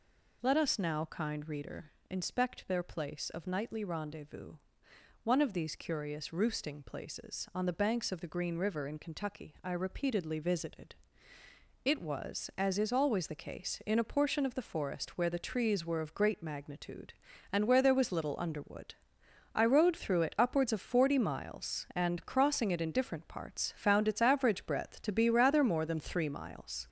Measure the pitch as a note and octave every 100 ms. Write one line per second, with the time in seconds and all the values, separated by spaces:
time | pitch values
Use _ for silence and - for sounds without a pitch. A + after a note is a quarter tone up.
0 | _ _ _ _ B3 C#4+ C#4+ - F3 D3+
1 | D#3+ - D3+ D3+ D3+ D3 - - D#3 _
2 | _ F#3 - - B3 - - F3+ F3 -
3 | D3 D3+ - F3+ F#3 F#3 A3+ A3 G3 E3
4 | D3+ D#3 D3 - - D#3+ _ _ _ -
5 | - _ A3 C4+ C#4 F3+ D#3 - - D#3
6 | D3 D3 - E3 A#3 - - C#3+ C#3 -
7 | - - - - - F#3 F3+ E3+ G#3 A#3+
8 | - F3 E3 F3 F3 E3+ G3+ E3 C#3 D3+
9 | - D#3 G#3 - D#3 - F#3 F3+ F#3 -
10 | C#4 A3 D#3+ D#3 D#3+ F3 D#3+ - - -
11 | _ _ - - - - _ _ C4 D4+
12 | D#3 C#3+ - - - - G3 F#3 G#3 B3
13 | D4 G3+ - D3+ - - - - - A3
14 | A3+ - C#4+ - C4+ B3 - D#3+ C#3+ C#3
15 | - - F3 F3 - B3+ A3+ G3 E3 E3
16 | D#3 - G#3 - E3 D3 C#3+ C#3 - -
17 | - - - - - G3+ G#3 B3+ C4 C4
18 | B3 F3 D3+ - E3+ D3+ - - - -
19 | _ _ _ - _ - A#3 C#4 F4 E4
20 | - F3 E3 - B3 C#4 B3+ G#3 - A#3+
21 | C4 C#4 F#3 C3+ - - - - - -
22 | F3 F3 - C4 C#4+ - G#3 E3+ D#3+ B3
23 | B3+ D#3 - - - - - - G#3 G3+
24 | G#3+ G#3 A#3+ C#4 B3 F#3+ - C#3+ - -
25 | - G3 A#3 A#3 B3+ D4+ C4 D#3+ D#3+ D#3+
26 | - F3+ D3+ C#3+ D#2+ - - - -